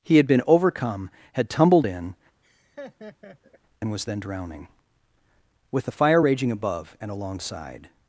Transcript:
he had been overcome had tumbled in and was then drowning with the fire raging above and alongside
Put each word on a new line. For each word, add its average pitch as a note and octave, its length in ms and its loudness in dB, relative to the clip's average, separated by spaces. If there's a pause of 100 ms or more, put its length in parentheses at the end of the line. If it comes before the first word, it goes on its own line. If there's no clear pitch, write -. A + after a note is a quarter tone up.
he E3 140 4
had C#3+ 100 6
been B2+ 200 4
overcome B2+ 640 2 (240)
had B2 160 -2
tumbled E3 380 4
in F2+ 300 -8 (1600)
and A2 120 -6
was G2+ 120 -8
then G#2 160 -6
drowning F2+ 480 -10 (1000)
with C3 160 -4
the - 60 -8
fire D#3+ 300 4
raging C3+ 320 0
above G2+ 480 -8
and G#2 120 -10
alongside F2+ 800 -12 (180)